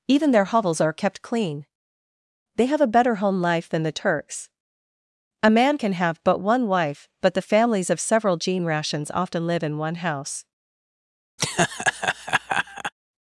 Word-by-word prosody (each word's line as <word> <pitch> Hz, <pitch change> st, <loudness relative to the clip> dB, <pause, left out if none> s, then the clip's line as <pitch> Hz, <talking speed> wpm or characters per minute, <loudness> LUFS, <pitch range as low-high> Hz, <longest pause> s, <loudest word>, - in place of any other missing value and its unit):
Even 285 Hz, +3 st, +4 dB
their 205 Hz, -5 st, +5 dB
hovels 180 Hz, -5 st, +1 dB
are 155 Hz, -, +2 dB
kept 195 Hz, +4 st, -4 dB
clean. 175 Hz, -, -4 dB, 0.9 s
They 225 Hz, -, +3 dB
have 305 Hz, +4 st, 0 dB
a 290 Hz, -, +6 dB
better 235 Hz, +1 st, +4 dB
home 195 Hz, -2 st, 0 dB
life 170 Hz, -1 st, 0 dB
than 170 Hz, -2 st, -2 dB
the 160 Hz, -, -2 dB
Turks. -, -, -3 dB, 0.9 s
A 215 Hz, -, +8 dB
man 250 Hz, +7 st, +5 dB
can 220 Hz, -8 st, -2 dB
have 170 Hz, -3 st, -1 dB
but 185 Hz, -1 st, +3 dB
one 230 Hz, +4 st, +1 dB
wife, 165 Hz, -6 st, -1 dB
but 190 Hz, -2 st, +3 dB
the 190 Hz, -1 st, -4 dB
families 210 Hz, -4 st, +3 dB
of 170 Hz, -3 st, 0 dB
several 210 Hz, -2 st, +2 dB
gene 185 Hz, +1 st, -2 dB
rations 155 Hz, -1 st, -3 dB
often 175 Hz, -1 st, -3 dB
live 170 Hz, 0 st, -1 dB
in 150 Hz, -1 st, -4 dB
one 160 Hz, +2 st, -4 dB
house. 160 Hz, -5 st, -5 dB
185 Hz, 155 wpm, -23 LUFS, 165-225 Hz, 0.9 s, A